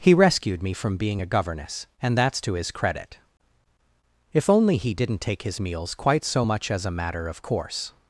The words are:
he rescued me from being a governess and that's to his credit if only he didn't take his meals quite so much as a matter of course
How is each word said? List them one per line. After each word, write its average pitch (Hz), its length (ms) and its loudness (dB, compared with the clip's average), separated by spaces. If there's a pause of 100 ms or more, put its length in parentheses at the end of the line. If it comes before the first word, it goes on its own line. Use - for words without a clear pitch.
he 180 120 10
rescued 135 480 2
me 95 100 -2
from 98 240 -2
being 104 240 -2
a 92 60 -4
governess 85 600 -4 (160)
and 120 160 2
that's 127 240 2
to 104 120 -4
his 87 180 -4
credit - 460 -6 (1120)
if 156 180 2
only 208 280 6
he 110 160 -2
didn't 113 260 -2
take - 220 -4
his 92 180 -6
meals 85 380 -6
quite 147 280 2
so 123 220 0
much 107 260 -2
as 95 140 -2
a 95 80 -2
matter 85 380 -4
of - 120 -12
course - 520 -6 (160)